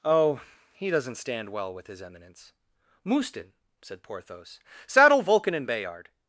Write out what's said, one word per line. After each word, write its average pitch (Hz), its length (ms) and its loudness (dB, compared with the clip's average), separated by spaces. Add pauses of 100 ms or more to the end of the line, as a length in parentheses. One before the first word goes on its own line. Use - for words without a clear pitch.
"Oh, 156 380 2 (320)
he 196 160 -10
doesn't 131 260 -4
stand 113 340 -10
well 98 240 -8
with 92 140 -16
his 95 140 -16
eminence." 90 520 -20 (500)
"Mouston," 190 500 -4 (280)
said 92 220 -18
Porthos, 92 560 -16 (260)
"saddle 277 360 6
Vulcan 190 320 2
and 143 120 -4
Bayard." 95 440 -8 (180)